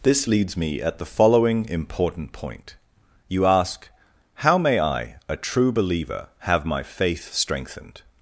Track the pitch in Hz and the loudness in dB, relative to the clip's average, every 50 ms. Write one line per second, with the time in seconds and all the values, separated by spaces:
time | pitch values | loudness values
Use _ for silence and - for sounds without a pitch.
0 | - 131 139 139 - 117 110 104 101 92 - 90 82 78 73 57 60 82 - - | 4 2 2 2 0 0 2 2 0 0 -2 -4 -2 -2 -4 -2 -4 -4 -4 -4
1 | 82 - - - 110 110 117 117 117 117 113 113 110 113 87 82 78 - - - | -12 -8 2 4 6 6 6 6 4 2 0 0 -2 -2 -4 -6 -4 -6 -2 -2
2 | 113 82 - 85 76 - - - - 67 58 - _ - - _ _ _ _ _ | -2 -2 -2 -6 -12 -12 -12 -12 -12 -12 -12 -14 _ -20 -20 _ _ _ _ _
3 | _ _ _ _ _ _ 92 92 92 92 95 92 90 - - - - - _ _ | _ _ _ _ _ _ 0 2 4 6 4 4 2 0 -8 -14 -18 -20 _ _
4 | _ _ _ _ _ _ _ - - 151 175 185 170 147 127 98 78 76 67 60 | _ _ _ _ _ _ _ 0 2 2 4 4 2 2 2 2 2 0 -2 -4
5 | 58 60 - - _ - 76 - - - - 123 127 127 117 117 98 90 87 85 | -6 -10 -16 -18 _ -8 -8 -6 -6 -4 0 2 2 2 2 0 0 0 0 -2
6 | 80 - - 50 - _ _ _ - 95 87 85 73 80 73 69 67 - - - | -4 -6 -10 -12 -12 _ _ _ 0 0 0 2 2 -2 -4 -4 -6 -10 -4 -2
7 | 95 90 82 76 - - - - - - 76 67 64 - - - - - - - | 0 0 0 -4 -8 -10 -6 -6 -4 -4 -4 -6 -6 -12 -16 -18 -18 -20 -20 -20
8 | _ _ _ _ | _ _ _ _